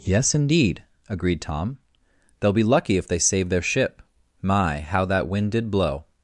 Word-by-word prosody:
"Yes, 105 +9 +3
indeed," 150 - +2 0.3
agreed 85 -2 -2
Tom. 90 - -6 0.6
"They'll 100 -1 +2
be 115 +2 +3
lucky 115 - +3
if 90 - -3
they 90 - -2
save 95 +2 +3
their 90 -1 0
ship. 85 - -1 0.4
My, 95 -6 +1
how 90 +6 -1
that 95 -4 0
wind 100 +3 -2
did 115 0 -2
blow!" 85 -7 -1
95 Hz, 175 wpm, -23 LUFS, 85-110 Hz, 0.6 s, Yes